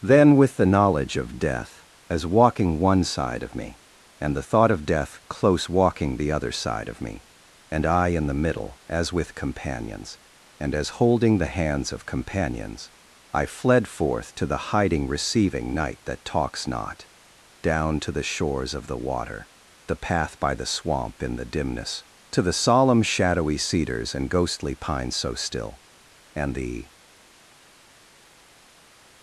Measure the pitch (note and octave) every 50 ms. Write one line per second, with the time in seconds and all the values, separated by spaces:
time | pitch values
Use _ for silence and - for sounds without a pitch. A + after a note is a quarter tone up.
0 | - F#2+ C3+ D3 D3 D3 C#3+ C3+ C#3 C3 - - G#2 F#2 G2 G2 G2+ G2 F2 D2
1 | C2+ - - C#2 B1+ A#1+ C#2+ - E2 D2+ B1+ A#1+ A1 - - - - _ _ _
2 | _ _ F2 D#2+ D#2+ E2 F2 A2+ B2 A#2+ - - G#2 F2 D#2+ D2+ F2+ F#2+ F#2+ F#2+
3 | E2+ - - - C2+ A#1+ A#1+ A1+ - G#1+ - A1+ A1 G#1+ A1 - - _ _ _
4 | _ - _ _ D2 D2+ C#2+ C#2 C2+ - - A2 A2+ A2+ G#2+ D#2+ D2+ C#2+ E2+ D2+
5 | C#2+ - - - - - - - - G#2 F#2 E2 - - E2+ F#2 F#2 F2+ - -
6 | - C#2 B1+ B1 D2 C#2+ D2+ D2 B1 A#1+ A#1+ - - - A1 G#1+ A1 A1+ A1 -
7 | - A1+ G#1 - - - - _ _ - _ - - _ D#2 D#2 D2 D#2+ E2+ F2+
8 | F2+ F2+ F2 E2 D#2 C#2+ C#2 C#2 D2+ D#2+ - - G#1 - - - _ - D#2+ E2+
9 | E2+ - F2 E2+ D2+ - - - - C2+ C2 - - D2+ C2 A#1 A1 A1 G#1 G1+
10 | G#1 - - - _ _ _ _ _ _ _ _ D2 C#2+ C#2+ D2+ C#2+ - - -
11 | B2 A#2+ A#2+ A2+ A#2 A2+ A2 F#2+ E2 C#2+ - F#2 E2 D2+ D2 C#2+ B1+ - - A#1
12 | - - - C2+ - - - G2 F2+ C2 A#1+ A1+ G#1 G#1 G#1+ - - - _ _
13 | _ _ _ _ _ _ - D2 D2 - - - - B2+ B2 B2 G#2+ - - -
14 | E2+ C#2+ B1 A#1 A1 - - - - C#2 C#2+ C2+ - - - G#2 G2+ F#2 E2+ D2+
15 | C#2 B1+ C#2+ C#2+ - - - A#2+ G2+ F2 C#2+ C2 A#1 A#1+ C2+ D#2 D2+ C2 A1+ -
16 | _ - B1 - _ - - E2 C#2+ C2 - - - C2+ B1+ A1+ G#1 G1+ - -
17 | - - _ _ _ _ _ _ _ _ _ _ - E2 D#2+ D#2+ D#2 D#2 D#2 D2+
18 | - - C#2+ D2 C#2 - - - F#2 D2+ C#2 C2 C2 C2+ D2 C#2 C#2+ - C#2 A#1+
19 | B1 B1+ C2 B1 A1+ B1 A1+ G#1+ G#1 - _ _ _ _ _ _ _ - - -
20 | - - F2+ E2 D2+ - - _ D2+ C#2+ C2+ B1+ B1+ - - - - E2+ D2 C2+
21 | A#1+ A1 - - C#2+ B1 A#1+ A#1+ B1 A#1 - D#2 C#2 C2 A#1+ A#1 - - - -
22 | - _ _ _ _ _ - - F#2+ F2+ E2+ - - A#2+ A#2 B2+ C3+ C3 B2 A#2
23 | G#2+ - - - G2 F2+ F2 F2 D#2+ D2+ D2+ C#2 - - - F2 D2 - A#1+ A#1
24 | A1+ - - C2+ C#2 B1+ - F2+ F2 E2 - - - D2 C2 - - - D#2 C2
25 | B1+ B1 - - - C#2 A#1 - - - - B1+ A1 G#1+ A1 - _ _ _ _
26 | _ _ - _ _ - _ D2+ D2 C#2 B1 C2+ B1+ A#1+ A#1+ A#1 B1 - _ _
27 | _ _ _ _ _ _ _ _ _ _ _ _ _ _ _ _ _ _ _ _
28 | _ _ _ _ _ _ _ _ _ _ _ _ _ _ _ _ _ _ _ _
29 | _ _ _ _